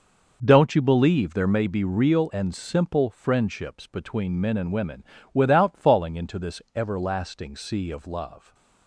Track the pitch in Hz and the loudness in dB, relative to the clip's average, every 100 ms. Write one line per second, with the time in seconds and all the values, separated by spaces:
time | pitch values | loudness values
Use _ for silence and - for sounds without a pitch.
0 | _ _ _ _ 107 135 156 156 131 131 | _ _ _ _ 6 8 8 2 4 4
1 | 139 175 87 101 95 104 107 101 95 95 | 4 4 0 0 0 2 0 -2 0 0
2 | 135 160 160 101 95 85 - 175 175 151 | 2 2 -2 -4 -6 -8 -4 -4 -2 -2
3 | 127 _ - 127 104 - 73 - - 92 | -2 _ -2 0 -2 -6 -14 -14 -12 -12
4 | - 110 95 90 104 110 87 104 92 65 | -8 -6 -4 -2 -2 -2 -4 -4 -6 -10
5 | - - _ 131 135 151 196 _ 151 110 | -20 -20 _ -2 4 4 2 _ 2 2
6 | 85 82 87 95 87 - _ 113 107 95 | 0 -8 -8 -8 -10 -12 _ -8 -6 -4
7 | 92 95 90 - 78 71 - 107 87 76 | -4 -6 -8 -12 -16 -14 -8 -6 -6 -10
8 | 90 87 76 - _ _ _ _ | -10 -10 -10 -16 _ _ _ _